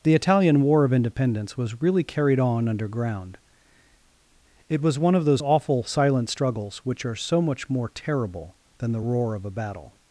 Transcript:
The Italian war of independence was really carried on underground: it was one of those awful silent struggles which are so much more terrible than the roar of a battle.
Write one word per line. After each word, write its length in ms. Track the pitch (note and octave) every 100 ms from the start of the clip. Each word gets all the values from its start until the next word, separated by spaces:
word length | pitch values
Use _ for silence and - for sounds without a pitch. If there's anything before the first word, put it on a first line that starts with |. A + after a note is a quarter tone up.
The 120 | D#3
Italian 480 | D#3 - G3 F3+ D3
war 200 | C#3 D3+
of 100 | C#3
independence 640 | B2+ A#2 - B2+ G#2+ G#2 -
was 240 | A#2+ A#2
really 200 | E3 F#3
carried 360 | D#3 - C#3+ C3
on 280 | B2+ A#2 A#2
underground: 720 | G#2+ G#2+ A#2 A#2 G#2 F#2 F#2+ _ _ _ _ _ _ _ _ _ _ _ _ _
it 140 | D#3
was 160 | D#3 C#3+
one 160 | F3
of 120 | F#3
those 180 | D3+ C3+
awful 420 | C#3+ D3+ - B2+
silent 460 | - - C#3 C3 A#2
struggles 540 | - C3+ A2+ G#2 -
which 200 | B2+ B2
are 120 | B2+ A2
so 240 | - E3+
much 280 | E3 B2+ -
more 200 | C3 A#2
terrible 640 | - - C#3+ A2 F2+ D#2 _ _ _
than 160 | A#2
the 80 | A2+
roar 340 | A2+ B2 A#2+
of 100 | G#2+
a 80 | G2
battle. 440 | G2 G#2+ F#2 D2 _ _